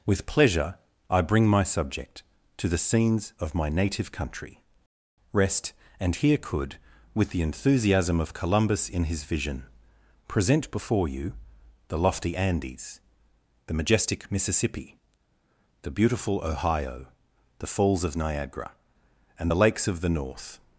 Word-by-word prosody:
With - - +1
pleasure - - +4 0.3
I 90 0 +4
bring 110 +6 +4
my 100 -1 +6
subject 80 -6 -4 0.3
to - - -1
the 85 - 0
scenes 110 +4 +2
of 85 -3 -5
my 80 -4 -1
native 95 +6 -1
country; - - -10 0.7
rest 95 -1 +1 0.3
and 90 -2 0
here 145 +9 +4
could, 70 - -6 0.4
with 105 -2 +1
the 90 - -1
enthusiasm 95 - +3
of 80 +1 -4
Columbus 105 +5 +1
in 90 -5 -2
his 80 -2 -4
vision, 75 -4 -4 0.6
present 140 +2 +2
before 100 -8 0
you 65 0 -7 0.6
the - - -3
lofty 85 +1 +1
Andes, 85 -9 -3 0.6
the - - -7
majestic 80 +4 +1
Mississippi, 95 -1 0 0.9
the - - -8
beautiful 110 -2 +1
Ohio, 75 -6 -3 0.5
the - - -9
falls 100 -3 +2
of 85 -2 -2
Niagara, 75 -4 -5 0.7
and 85 0 -1
the 85 - +2
lakes 110 +5 +4
of 95 -5 -2
the 90 - 0
north. 70 -6 -5
85 Hz, 135 wpm, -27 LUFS, 80-100 Hz, 0.9 s, my